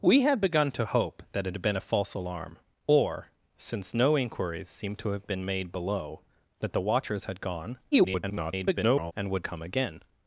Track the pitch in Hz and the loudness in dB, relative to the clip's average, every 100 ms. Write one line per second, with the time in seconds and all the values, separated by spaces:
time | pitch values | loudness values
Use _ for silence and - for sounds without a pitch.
0 | - 262 262 269 180 156 143 - 113 123 | 8 6 6 2 2 2 2 0 2 2
1 | 87 - - 101 92 92 104 98 - 107 | 0 -6 -6 -2 -2 0 0 0 0 0
2 | 98 101 90 87 80 80 _ _ - 147 | 0 -4 -6 -6 -8 -12 _ _ 4 4
3 | 98 82 - _ _ _ - 107 - 117 | 4 -2 -10 _ _ _ -6 -6 -2 2
4 | 135 151 120 - 90 85 87 - 101 104 | 4 4 0 -2 -4 -4 -8 -6 -6 -4
5 | 107 101 - 95 92 95 90 90 90 101 | -4 -4 -4 -4 -2 -4 -4 -4 -2 -2
6 | 76 78 _ _ _ _ 107 98 95 120 | -4 -12 _ _ _ _ -2 0 2 0
7 | - 101 - 90 95 87 87 131 _ 277 | 0 -4 -4 -6 -4 -4 -6 -10 _ 4
8 | 131 92 98 101 80 95 95 - 110 139 | 4 2 -2 -4 -2 -2 -2 2 2 2
9 | 85 107 98 95 - 82 82 131 120 82 | 0 -4 -2 -2 -4 -8 -4 -2 -2 -6
10 | _ _ | _ _